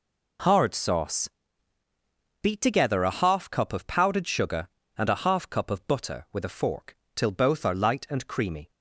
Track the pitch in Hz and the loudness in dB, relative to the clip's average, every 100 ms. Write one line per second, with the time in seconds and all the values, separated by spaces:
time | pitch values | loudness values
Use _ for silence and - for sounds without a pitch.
0 | _ _ _ - 180 196 117 - - 87 | _ _ _ -2 4 4 4 0 0 0
1 | 78 - - _ _ _ _ _ _ _ | 0 -6 -8 _ _ _ _ _ _ _
2 | _ _ _ _ 208 214 254 208 123 98 | _ _ _ _ -2 0 2 4 4 4
3 | 92 - 180 190 - - 110 92 - - | 2 2 2 2 -2 -4 -2 -4 -4 0
4 | 190 196 170 - 95 82 82 _ _ - | 2 0 -4 -2 -2 -2 -6 _ _ -4
5 | 107 101 185 190 - - - 101 - 135 | -2 0 0 0 -2 -6 -2 -6 -2 -4
6 | - 64 - 98 92 - 127 69 - _ | -2 -10 -8 -6 -6 -2 -2 -2 -12 _
7 | _ - 113 92 131 156 104 92 107 131 | _ -2 -2 2 0 2 -2 2 0 0
8 | - 139 - - 101 78 80 _ | -4 -6 -4 -2 -2 -4 -12 _